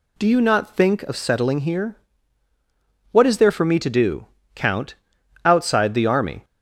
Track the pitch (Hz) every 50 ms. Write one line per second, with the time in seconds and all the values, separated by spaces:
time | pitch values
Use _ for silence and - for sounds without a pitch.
0 | _ _ _ _ 208 214 240 254 233 226 220 208 - - _ - 185 190 202 202
1 | - - 127 - - - 123 117 120 127 139 147 139 165 170 180 202 226 208 _
2 | _ _ _ _ _ _ _ _ _ _ _ _ _ _ _ _ _ _ _ _
3 | _ _ - 214 254 269 220 - 220 208 - - 170 165 165 165 - 135 113 123
4 | 117 98 76 58 57 _ _ _ _ _ _ - - 113 95 104 143 - - _
5 | _ _ _ _ _ _ _ _ _ 170 175 170 - - - 110 104 107 107 123
6 | 113 110 120 139 113 82 65 55 _ _ _ _